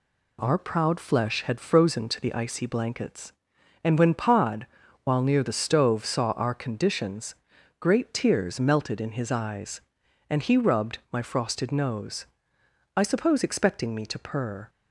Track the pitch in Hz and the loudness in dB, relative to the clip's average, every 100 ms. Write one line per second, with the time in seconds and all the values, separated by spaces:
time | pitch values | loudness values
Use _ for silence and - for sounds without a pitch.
0 | _ _ _ - 117 175 - 170 160 170 | _ _ _ -6 0 0 0 0 0 0
1 | - 135 110 - - 120 - 165 165 123 | 2 2 2 -4 -4 -6 4 6 6 0
2 | 113 - 123 117 117 - 123 120 113 120 | -6 -4 -4 -4 -6 -6 -4 -2 -4 -4
3 | - - - _ _ _ _ _ 165 160 | -10 -10 -20 _ _ _ _ _ 0 4
4 | 170 160 233 240 117 107 - _ _ _ | 4 4 4 4 4 -2 -12 _ _ _
5 | - 127 131 143 120 - - 156 131 110 | 0 2 4 2 0 -4 2 4 4 2
6 | - - 117 - 120 120 131 110 190 - | -2 -2 0 0 -2 -4 -8 -2 -2 -2
7 | 101 101 - - _ _ _ _ 165 220 | -6 -8 -12 -16 _ _ _ _ 2 2
8 | - - 240 135 90 - 131 147 - 107 | 0 -2 2 2 0 -2 2 2 0 -6
9 | 110 107 117 117 110 101 101 - _ _ | -4 -6 -4 -4 -4 -8 -10 -14 _ _
10 | _ _ _ 147 - 254 220 113 110 - | _ _ _ -4 2 2 4 2 -2 -8
11 | _ 120 117 135 117 - 123 143 139 110 | _ -6 -2 -4 -2 -4 -2 -2 -2 -4
12 | 104 - - _ _ _ _ _ _ - | -8 -12 -14 _ _ _ _ _ _ -2
13 | 208 254 330 294 - - 196 - 117 110 | 0 0 2 2 0 0 0 0 -6 -6
14 | 110 - - 147 120 101 107 _ _ | -8 -12 -6 -6 -4 -8 -14 _ _